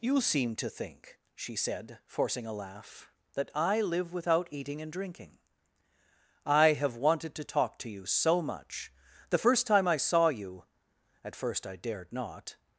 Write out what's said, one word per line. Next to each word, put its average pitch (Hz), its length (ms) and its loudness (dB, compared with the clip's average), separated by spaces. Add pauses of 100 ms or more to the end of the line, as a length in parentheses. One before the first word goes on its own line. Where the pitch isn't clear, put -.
"You 269 160 2
seem 123 360 0
to 123 120 -4
think," - 520 -10 (160)
she - 200 -10
said, 110 520 -6
forcing 123 400 -2
a 110 60 -4
laugh, 101 580 -10 (240)
"that 139 180 -2
I 185 280 2
live 175 300 0
without 175 380 2
eating 143 320 -6
and 156 100 -8
drinking." 175 460 -10 (1040)
"I 151 300 6
have 131 220 0
wanted 151 400 0
to 151 80 -6
talk 135 380 0
to 117 100 -10
you 98 160 -10
so 170 360 2
much. - 520 -8 (360)
The 180 80 4
first 240 300 4
time 196 200 6
I 160 100 2
saw 165 320 4
you.... 95 340 -6 (580)
At 107 140 -10
first 117 300 -4
I 95 100 -8
dared 98 380 -8
not.... 101 420 -8 (220)